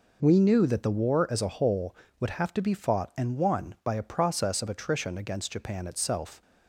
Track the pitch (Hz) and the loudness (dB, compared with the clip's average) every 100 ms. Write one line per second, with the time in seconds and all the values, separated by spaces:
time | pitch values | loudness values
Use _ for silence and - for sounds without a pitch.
0 | _ _ 147 185 196 233 160 113 110 104 | _ _ 4 6 6 6 4 2 0 0
1 | 117 147 175 117 101 - 131 98 90 - | 2 2 2 0 -2 0 2 2 -4 -10
2 | - _ 123 - 175 - 202 196 - 101 | -20 _ -6 -2 -4 -2 -2 -2 0 0
3 | 87 - 123 127 185 123 - - - 110 | -2 -4 -4 0 0 0 -4 -6 -4 -4
4 | 104 - 175 - 101 95 110 101 - 151 | -4 -2 -2 0 -2 -2 -4 -6 -4 -4
5 | - 90 104 98 - - - 98 90 85 | -4 -6 -6 -6 -6 -10 -8 -8 -8 -6
6 | - 98 80 - _ _ | -2 -4 -4 -14 _ _